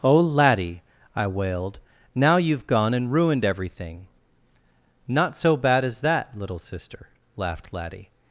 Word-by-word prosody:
"Oh 135 +4 +7
Laddie," 130 - +3 0.3
I 105 - -1
wailed, 95 0 -5 0.4
"now 150 +7 +5
you've 155 -6 0
gone 110 -1 +2
and 125 0 -2
ruined 155 -4 +2
everything!" 90 -2 -5 1.0
"Not 155 +8 +1
so 160 -2 +3
bad 130 -1 +3
as 125 -1 -4
that, 155 -6 -1
Little 95 -4 -9
Sister," - - -12 0.3
laughed 85 -3 -7
Laddie. 85 -2 -11
120 Hz, 135 wpm, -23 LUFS, 95-145 Hz, 1.0 s, Oh